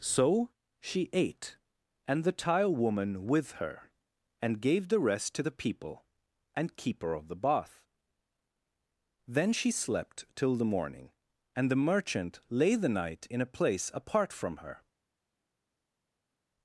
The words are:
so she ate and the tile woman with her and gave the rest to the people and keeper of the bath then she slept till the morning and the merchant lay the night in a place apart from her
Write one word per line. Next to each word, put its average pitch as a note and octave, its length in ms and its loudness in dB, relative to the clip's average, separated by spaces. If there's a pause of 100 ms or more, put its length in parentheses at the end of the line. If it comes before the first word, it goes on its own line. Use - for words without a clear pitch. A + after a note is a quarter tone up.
so F#3+ 480 4 (300)
she - 340 -4
ate - 440 -2 (500)
and D3+ 160 2
the F3+ 80 2
tile F3+ 440 2
woman G2+ 500 0
with C#3 280 2
her - 380 -8 (500)
and A2+ 180 0
gave F3 300 0
the A3 100 2
rest G#2 360 0
to D3 80 -2
the D3 100 -2
people - 540 -6 (500)
and E3 220 -4
keeper E2+ 360 -2
of D#2 160 -6
the F2 60 -6
bath A#2+ 500 -2 (1400)
then D#3+ 260 2
she A#3+ 180 0
slept - 540 -4 (100)
till C3 200 2
the A#2 100 0
morning D2 460 -4 (440)
and B2+ 160 0
the C3 40 4
merchant C#3 640 0 (100)
lay E3 280 4
the F#3+ 120 0
night E2+ 400 -2
in B2 120 -4
a B2+ 60 0
place B2 460 -2
apart - 400 -2
from F2 260 -6
her D2+ 240 -14 (1800)